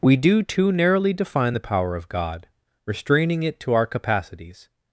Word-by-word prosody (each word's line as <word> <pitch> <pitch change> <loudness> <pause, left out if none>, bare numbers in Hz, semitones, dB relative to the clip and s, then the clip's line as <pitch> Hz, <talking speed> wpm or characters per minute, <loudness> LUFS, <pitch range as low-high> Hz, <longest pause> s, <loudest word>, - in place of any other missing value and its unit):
We 130 +1 +8
do 175 +11 +4
too 195 -1 +1
narrowly 190 +2 +3
define 145 -11 -1
the 115 0 -6
power 90 -4 -2
of 85 0 -11
God, 85 -1 -6 0.4
restraining 155 +10 +1
it 160 -1 -4
to 125 - -3
our 115 0 +3
capacities. 95 -7 -5
125 Hz, 170 wpm, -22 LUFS, -, 0.4 s, We